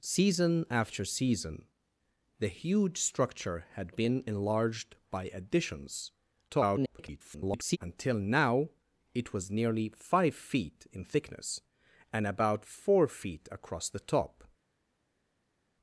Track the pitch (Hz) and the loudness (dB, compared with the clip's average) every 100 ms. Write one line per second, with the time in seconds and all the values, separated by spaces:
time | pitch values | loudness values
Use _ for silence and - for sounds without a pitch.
0 | - - 196 175 175 170 - 120 110 - | -2 4 4 4 2 2 2 0 0 -4
1 | 98 - 131 107 80 78 - _ _ _ | -4 0 0 0 -2 -10 -16 _ _ _
2 | _ _ _ _ 104 - 160 208 196 - | _ _ _ _ -4 -4 0 2 2 0
3 | - - 127 - 101 85 - - 90 - | -2 0 0 0 -6 -6 -6 -10 -8 0
4 | 113 131 120 104 101 110 117 110 - - | 2 2 -2 -2 0 2 0 -2 -12 -20
5 | _ 95 92 95 95 175 - 73 69 - | _ -8 -6 -10 0 0 0 -8 -10 -12
6 | - _ _ _ _ 147 104 101 135 - | -12 _ _ _ _ 2 4 2 0 -4
7 | - 73 - 73 95 98 - - 90 - | -14 -14 -14 -6 -2 -2 -2 -2 -4 -4
8 | 135 113 98 135 135 123 156 _ _ _ | -2 0 2 4 4 2 0 _ _ _
9 | _ 123 120 104 92 104 117 110 110 - | _ -6 -4 -6 -2 0 2 2 -2 -6
10 | - 180 170 - - 139 82 _ - 98 | 2 4 4 0 -2 -2 -2 _ -16 -14
11 | 92 147 - - - - _ _ _ _ | -2 -4 -4 -12 -10 -10 _ _ _ _
12 | _ 110 104 98 110 107 - - - 196 | _ -2 -2 2 2 2 -4 -6 4 6
13 | 147 - 98 80 - - - 82 - 101 | 6 2 -8 -8 -12 -16 -8 -8 -6 -8
14 | - 139 69 _ - _ _ _ _ _ | 0 0 0 _ -20 _ _ _ _ _
15 | _ _ _ _ _ _ _ _ | _ _ _ _ _ _ _ _